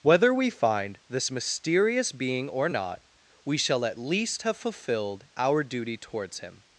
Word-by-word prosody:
Whether 180 - +8
we 260 -1 +3
find 105 - 0
this 130 +1 0
mysterious 185 - +2
being 130 0 -2
or 130 0 0
not, - - -3 0.4
we 145 +2 -1
shall 125 -4 +3
at 115 0 -2
least 190 - -1
have 225 -1 0
fulfilled 110 - -4
our 140 +5 +3
duty 115 -3 -5
towards - - -8
him." - - -16
135 Hz, 160 wpm, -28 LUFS, -, 0.4 s, Whether